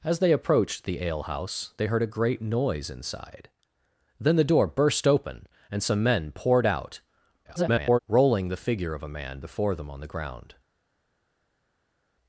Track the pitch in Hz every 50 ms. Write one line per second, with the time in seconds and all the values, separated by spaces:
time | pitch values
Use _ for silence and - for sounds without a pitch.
0 | - 156 170 165 185 175 151 139 - - 156 123 101 - - - - 98 90 -
1 | 90 85 80 78 71 - 71 71 87 - - - - - _ - 110 101 117 113
2 | 117 107 110 110 117 117 127 - 110 107 113 117 139 127 85 73 73 78 67 62
3 | - - - - - - - - - - _ _ _ _ _ _ _ _ _ _
4 | _ _ _ _ 104 143 170 165 151 139 165 143 104 80 - - 147 151 - -
5 | - - 147 135 - - 65 57 - - _ _ _ _ 101 101 - - 110 104
6 | 107 123 117 92 78 76 - - - 127 123 127 113 107 90 69 - - - -
7 | _ _ _ _ _ _ _ _ _ - - 160 175 160 117 117 73 - 120 120
8 | _ - 104 123 139 139 117 98 92 90 92 - - - 120 101 87 82 78 71
9 | 76 73 73 76 69 65 67 69 - - - - 104 104 95 78 76 73 71 69
10 | 73 76 - 82 76 71 62 58 - - - _ _ _ _ _ _ _ _ _
11 | _ _ _ _ _ _ _ _ _ _ _ _ _ _ _ _ _ _ _ _
12 | _ _ _ _ _